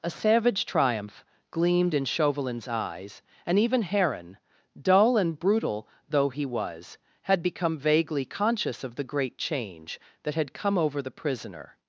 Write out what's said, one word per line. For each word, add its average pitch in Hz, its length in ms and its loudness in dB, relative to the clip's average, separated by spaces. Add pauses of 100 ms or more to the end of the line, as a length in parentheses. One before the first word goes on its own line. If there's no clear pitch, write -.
A 170 60 -4
savage 220 560 2
triumph 117 580 0 (280)
gleamed 175 420 2
in 139 120 0
Chauvelin's 131 640 -2
eyes, 101 540 -6 (240)
and 185 140 2
even 233 220 2
Heron, 131 560 -2 (440)
dull 208 360 6
and 165 200 0
brutal 165 520 0 (180)
though 143 220 2
he 139 160 -4
was, 95 520 -6 (260)
had 190 180 2
become 165 360 -2
vaguely 151 460 2
conscious 208 580 -2
of 123 140 -8
the 143 80 -4
great 135 340 -4
change 95 640 -6 (240)
that 147 120 -4
had 156 180 -2
come 202 240 -2
over 147 240 0
the 127 100 -8
prisoner. 107 640 -6 (120)